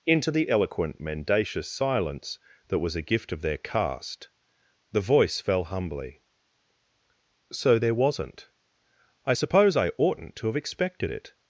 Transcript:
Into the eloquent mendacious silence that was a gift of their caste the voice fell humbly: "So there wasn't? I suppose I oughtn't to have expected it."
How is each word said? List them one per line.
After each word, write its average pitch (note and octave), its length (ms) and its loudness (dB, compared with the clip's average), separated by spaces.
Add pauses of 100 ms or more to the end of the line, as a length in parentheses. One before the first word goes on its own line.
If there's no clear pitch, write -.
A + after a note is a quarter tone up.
Into D#3+ 260 4
the D#3 180 0
eloquent F#2 500 0
mendacious D#2+ 720 -2
silence G2+ 680 -2 (300)
that F#2 100 0
was D#2+ 160 -2
a E2+ 60 -2
gift A2 300 -2
of D#2 100 -6
their D#2 160 -2
caste - 720 -4 (640)
the G#2+ 80 2
voice A2 400 2
fell F#2 260 0
humbly: D2+ 560 -6 (1300)
"So A#2+ 280 4
there A2+ 160 2
wasn't? B2 560 -2 (760)
I C3 80 2
suppose F#3 440 4
I F#2+ 220 2
oughtn't - 380 -2
to - 100 -8
have A2 100 0
expected - 560 -4
it." - 240 -10 (160)